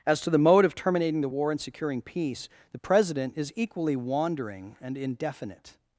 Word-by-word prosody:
As 155 0 +2
to - - -3
the 155 -2 +4
mode 180 +6 +8
of 170 - 0
terminating 165 -4 0
the 140 - -2
war 145 +3 -2
and 150 - -3
securing 130 -1 -6
peace, 150 -3 -6 0.2
the - - -13
President 160 - +1
is 150 -2 -5
equally 170 -10 -2
wandering 125 - -4
and 130 +1 -9
indefinite. 130 -3 -8
150 Hz, 180 wpm, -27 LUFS, 130-165 Hz, 0.2 s, mode